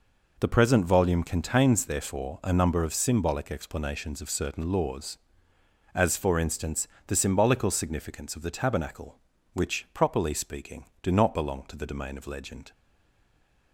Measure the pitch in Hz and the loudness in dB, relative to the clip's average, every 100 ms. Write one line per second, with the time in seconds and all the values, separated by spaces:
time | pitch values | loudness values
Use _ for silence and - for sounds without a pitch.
0 | _ _ _ _ 101 - 117 127 85 92 | _ _ _ _ 0 4 6 6 6 6
1 | 90 87 82 87 - 123 135 113 - 73 | 6 2 2 -2 0 4 4 4 0 -6
2 | - 69 67 82 - 90 90 85 80 - | -6 -8 -8 -6 0 4 4 2 -2 -2
3 | - 120 82 71 - 73 - 80 73 73 | 0 2 2 -2 -6 -10 -8 -6 -4 -6
4 | 78 71 76 - 71 - 82 95 76 65 | -8 -10 -8 -6 -6 -4 -2 -2 -2 -6
5 | - - _ _ _ _ _ _ _ 92 | -12 -16 _ _ _ _ _ _ _ 2
6 | 90 - 98 82 80 - 80 78 - _ | 2 2 2 2 0 -2 -4 -6 -8 _
7 | - 98 104 95 117 127 101 - 80 76 | -4 0 2 4 4 2 0 -2 -4 -6
8 | - - 73 80 82 - 127 107 71 - | -8 -14 -12 -8 -8 -4 -2 -2 -4 -10
9 | 73 _ _ _ _ 90 90 - - - | -18 _ _ _ _ -4 -2 -4 -10 0
10 | 156 113 80 73 - 71 - - - _ | 0 2 -2 -4 -8 -12 -12 -16 -16 _
11 | - 92 113 - 73 69 - 76 73 73 | 2 4 4 2 -4 -6 -12 -12 -8 -8
12 | 67 71 69 69 - 64 - _ _ _ | -8 -10 -10 -12 -12 -16 -18 _ _ _
13 | _ _ _ _ _ _ _ | _ _ _ _ _ _ _